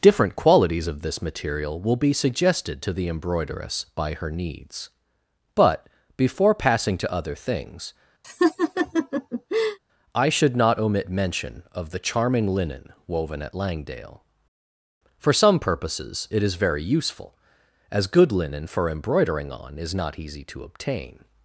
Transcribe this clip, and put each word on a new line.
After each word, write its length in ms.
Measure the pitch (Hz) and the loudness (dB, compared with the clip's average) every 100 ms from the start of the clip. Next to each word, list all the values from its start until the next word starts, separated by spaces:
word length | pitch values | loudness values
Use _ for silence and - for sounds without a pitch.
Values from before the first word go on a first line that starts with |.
Different 340 | 196 202 101 | 8 6 0
qualities 520 | - 156 175 87 82 80 | 4 6 6 6 2 -2
of 160 | 73 | -4
this 180 | 80 - | -6 -4
material 580 | 82 - 76 76 73 80 | -6 -6 -6 -4 -4 -4
will 160 | 104 | -2
be 160 | 120 143 | 2 2
suggested 720 | 143 139 120 180 170 - 71 | 2 0 2 2 2 -4 -6
to 120 | - | -4
the 140 | 90 87 | -2 -2
embroideress 800 | 80 87 87 76 - - - - | -2 -2 -2 -2 -8 -8 -8 -8
by 220 | - 78 | -6 -4
her 160 | - 80 | -4 -6
needs; 580 | 80 85 - 69 - - _ _ _ _ _ _ | -4 -6 -8 -14 -16 -16 _ _ _ _ _ _
but, 340 | - 139 76 - _ _ - | 4 6 4 -8 _ _ 0
before 380 | 127 - 202 | 0 4 2
passing 420 | 214 135 113 - 92 | 4 2 2 0 -2
to 140 | - | -2
other 240 | 87 78 | -4 -4
things, 580 | 73 - 95 - - - _ _ _ - - 349 - 339 370 320 330 - 277 - 240 _ 440 440 403 _ _ _ | -6 -4 -4 -6 -14 -16 _ _ _ -20 2 2 2 -4 -2 -2 -2 -4 -8 -8 -12 _ -2 -2 -6 _ _ _
I 160 | 117 143 | 0 0
should 260 | - 147 120 | 2 2 4
not 220 | 113 113 | 2 4
omit 320 | 110 101 - | 2 0 0
mention 540 | 95 92 - 65 57 - | -2 -2 -2 -8 -14 -12
of 180 | 90 82 | -10 -8
the 80 | 82 | -6
charming 500 | - 117 120 127 104 | -4 -2 0 2 2
linen 460 | 95 85 67 - - - | 0 -2 -6 -16 -20 -6
woven 340 | 82 78 76 | -4 -4 -6
at 140 | 73 90 | -8 -6
Langdale. 640 | 98 80 67 62 53 - _ _ _ _ _ _ _ _ _ _ | -4 -4 -8 -12 -14 -20 _ _ _ _ _ _ _ _ _ _
For 160 | 147 | 0
some 280 | - 214 185 | 6 6 4
purposes 640 | - 85 80 - 64 - - | 0 -2 -4 -8 -10 -10 -4
it 140 | 107 | 0
is 120 | 101 | 0
very 280 | 87 95 73 | 2 0 0
useful, 560 | 82 156 - - - _ _ _ _ _ _ | 0 -2 -2 -10 -20 _ _ _ _ _ _
as 180 | 104 95 | -2 2
good 260 | 175 175 | 6 6
linen 340 | 95 76 71 82 | 4 -2 -6 -4
for 220 | - 85 | -2 -2
embroidering 640 | 78 73 160 92 76 71 | -2 -2 0 0 -2 -6
on 260 | 64 - 73 | -10 -12 -8
is 160 | 85 | -4
not 240 | 92 80 - | -2 -4 -6
easy 240 | 76 73 | -12 -12
to 220 | 69 - | -14 -14
obtain. 580 | - _ - 117 62 - _ _ | -14 _ -6 -6 -8 -18 _ _